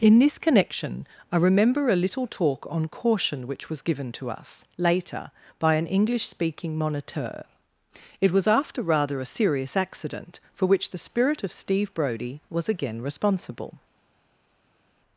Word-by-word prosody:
In 220 0 +10
this 285 +5 +6
connection, 190 - +2 0.3
I 175 - +2
remember 220 - +4
a - - +5
little 185 +8 0
talk 160 - -1
on 160 -1 -1
caution 175 - 0
which 140 +2 -8
was 155 -4 -6
given 140 -7 -2
to - - -6
us, - - -12
later, 175 +1 0 0.3
by 160 -1 +4
an 155 +1 0
English 210 +7 +2
speaking 165 -1 -4
moniteur. 155 -2 -4 0.8
It 195 -1 +5
was 195 +1 +2
after 245 +4 +2
rather 145 - +1
a 130 - -5
serious 140 - 0
accident, 180 -3 -4
for 190 - 0
which 195 0 +3
the 180 - -4
spirit 265 +4 +1
of 195 - -3
Steve 195 +1 -1
Brody 130 -2 -3
was 170 +4 -3
again 135 - -3
responsible. 145 - -3
175 Hz, 150 wpm, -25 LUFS, 150-205 Hz, 0.8 s, In